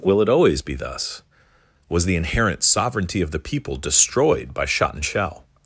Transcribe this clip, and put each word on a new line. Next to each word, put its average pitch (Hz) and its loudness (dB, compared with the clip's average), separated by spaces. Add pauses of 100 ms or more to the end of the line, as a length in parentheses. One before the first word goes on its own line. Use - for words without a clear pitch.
Will 98 4
it 104 2
always 117 4
be 71 -8
thus? - -10 (680)
Was 85 0
the 92 2
inherent 85 -2
sovereignty 104 0
of 80 -2
the 78 -6
people 98 -6
destroyed 67 2
by 71 -2
shot - -2
and 76 -6
shell? - -4 (200)